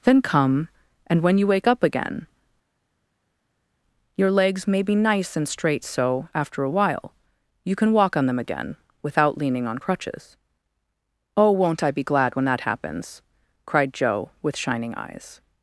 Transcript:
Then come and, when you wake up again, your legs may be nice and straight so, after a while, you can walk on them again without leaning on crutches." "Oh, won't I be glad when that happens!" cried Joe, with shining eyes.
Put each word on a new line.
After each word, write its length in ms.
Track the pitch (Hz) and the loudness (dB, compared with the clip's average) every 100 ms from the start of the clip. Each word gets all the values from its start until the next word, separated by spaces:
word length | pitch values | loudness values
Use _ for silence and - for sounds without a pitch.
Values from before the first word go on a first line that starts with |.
Then 180 | - 262 | 6 4
come 480 | - 151 135 135 160 _ _ _ - | 4 2 4 2 -2 _ _ _ -2
and, 140 | 165 | 2
when 160 | 175 196 | 4 2
you 80 | |
wake 220 | 202 190 233 | 2 2 2
up 160 | 247 | 2
again, 440 | 156 - - - - _ _ _ _ _ _ _ _ _ _ _ _ _ _ _ _ _ _ - | 0 0 -6 -10 -12 _ _ _ _ _ _ _ _ _ _ _ _ _ _ _ _ _ _ -2
your 140 | 190 | 2
legs 360 | 196 190 190 202 | 4 2 0 0
may 160 | 196 | 0
be 120 | 196 | 2
nice 420 | 208 220 202 180 160 | 2 2 0 -2 -4
and 120 | 151 | -4
straight 360 | - 165 143 | -2 -2 -2
so, 440 | - - 127 131 156 | -4 -2 0 -2 -4
after 280 | 156 143 - | -6 -4 -4
a 80 | 135 | -2
while, 440 | 185 196 139 - _ _ _ _ _ | 0 0 -2 -10 _ _ _ _ _
you 120 | - 190 | -6 0
can 160 | 113 | 2
walk 240 | 220 190 156 | 4 2 2
on 100 | 131 | 0
them 120 | 123 | -2
again 380 | 117 73 67 - _ _ | -4 -8 -8 -12 _ _
without 360 | 147 156 151 147 | -2 2 2 2
leaning 260 | 143 127 | -4 -2
on 140 | 120 117 | -4 -6
crutches." 640 | - 185 - - - _ _ _ _ _ _ _ _ _ _ - | -4 -4 -6 -12 -18 _ _ _ _ _ _ _ _ _ _ 2
"Oh, 160 | 214 | 4
won't 320 | 190 180 160 | 4 2 2
I 60 | 151 | 0
be 140 | 143 | -2
glad 340 | 135 143 127 135 | 0 2 2 0
when 80 | |
that 160 | 135 127 | -2 -2
happens!" 600 | - 101 78 80 - - _ _ _ _ | -2 -6 -6 -10 -12 -18 _ _ _ _
cried 280 | - 151 139 | -2 0 0
Joe, 380 | - 123 104 123 _ | 0 -2 0 -6 _
with 120 | 156 | -6
shining 400 | - - 117 117 | -4 -6 -4 -6
eyes. 460 | - - - - - _ _ | -10 -12 -16 -20 -20 _ _